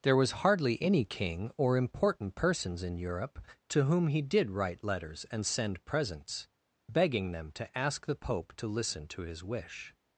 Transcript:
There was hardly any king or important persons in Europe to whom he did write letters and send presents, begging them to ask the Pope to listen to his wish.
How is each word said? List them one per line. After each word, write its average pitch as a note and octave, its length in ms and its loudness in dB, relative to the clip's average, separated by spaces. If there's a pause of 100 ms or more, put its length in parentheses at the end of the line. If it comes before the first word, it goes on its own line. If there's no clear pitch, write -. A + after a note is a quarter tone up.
There C3+ 120 6
was C3 160 6
hardly D#3+ 500 2
any B2 220 4
king F#2 540 -4
or B2+ 200 4
important B2 580 0
persons F#2 480 0
in F2 140 -4
Europe F2+ 420 -6 (300)
to D3 140 4
whom E3+ 240 4
he D3+ 140 2
did D#3 280 2
write F#2+ 340 -2
letters E2+ 460 -4
and G#2+ 160 -4
send G#2 380 -2
presents, G2+ 640 -4 (420)
begging A2+ 440 2
them D#2+ 220 -8
to - 220 -8
ask C#3 280 -2
the D3 100 0
Pope - 420 -4
to A#2 100 -6
listen G#2 420 -4
to - 140 -8
his E2 200 -8
wish. G2+ 500 -10 (240)